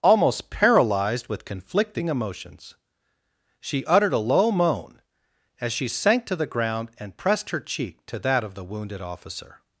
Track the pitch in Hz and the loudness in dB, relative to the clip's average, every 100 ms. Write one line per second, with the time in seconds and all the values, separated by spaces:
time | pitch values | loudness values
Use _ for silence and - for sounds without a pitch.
0 | 175 214 156 - - - 220 220 117 98 | 6 6 4 0 -10 2 6 6 4 2
1 | 101 123 - 107 - 95 - 185 214 - | 0 -2 -4 -8 -6 -10 -2 -2 0 -2
2 | 170 135 107 90 - - - - _ _ | -2 -2 -2 -6 -14 -16 -20 -20 _ _
3 | _ _ _ _ _ _ - 139 131 185 | _ _ _ _ _ _ -6 -4 2 4
4 | 202 127 107 151 220 196 175 127 - - | 4 0 2 2 4 2 2 0 -6 -20
5 | _ _ _ _ _ _ 120 - 123 - | _ _ _ _ _ _ -6 -4 -6 0
6 | 196 240 240 170 147 120 113 113 117 - | 2 2 0 -4 -2 -2 -2 -2 -6 -12
7 | 104 - 185 208 - 156 - - 107 - | -14 -4 -2 -2 -2 -8 -6 -6 -6 -8
8 | - 107 131 131 107 95 92 107 104 98 | -12 -6 0 0 -2 -10 -8 -8 -8 -8
9 | 90 87 - - - - _ _ | -10 -10 -12 -14 -16 -20 _ _